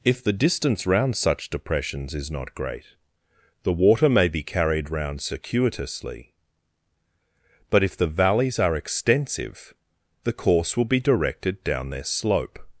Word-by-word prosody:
If 125 0 +2
the 105 - +2
distance 140 - +1
round 105 +7 +3
such - - 0
depressions 70 +1 -4
is 75 +1 -6
not 70 -4 -8
great, - - -7 0.8
the 90 - +1
water 110 - +5
may 120 -9 +5
be 80 -2 -4
carried 80 -1 -1
round 75 -3 -5
circuitously; 120 -1 -4 1.4
but 100 - +5
if 95 - -1
the 90 - +1
valleys 100 +10 +2
are 85 - +2
extensive, 120 - -1 0.5
the - - -1
course 85 -1 +1
will 120 0 +2
be 130 +3 +2
directed 100 -8 0
down 65 -3 -3
their 70 +1 -8
slope. - - -2
95 Hz, 140 wpm, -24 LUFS, 80-125 Hz, 1.4 s, water